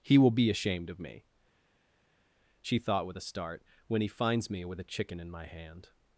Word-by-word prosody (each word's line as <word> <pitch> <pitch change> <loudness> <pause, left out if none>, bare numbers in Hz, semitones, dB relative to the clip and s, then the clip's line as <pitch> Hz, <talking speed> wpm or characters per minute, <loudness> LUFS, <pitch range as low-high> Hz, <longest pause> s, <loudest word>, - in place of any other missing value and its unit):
"He 140 - +8
will 130 -2 +10
be 115 0 +5
ashamed 95 -4 -1
of - - -11
me," - - -13 1.4
she 120 - 0
thought 105 -6 0
with 90 +1 -11
a 95 - -10
start, - - -7 0.2
"when 110 -1 +1
he 105 - +1
finds 115 +1 0
me 95 -4 -6
with 90 +1 -9
a 95 - -11
chicken 85 - -5
in 85 0 -12
my 85 -1 -12
hand. 80 +2 -16
95 Hz, 205 wpm, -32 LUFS, 85-115 Hz, 1.4 s, will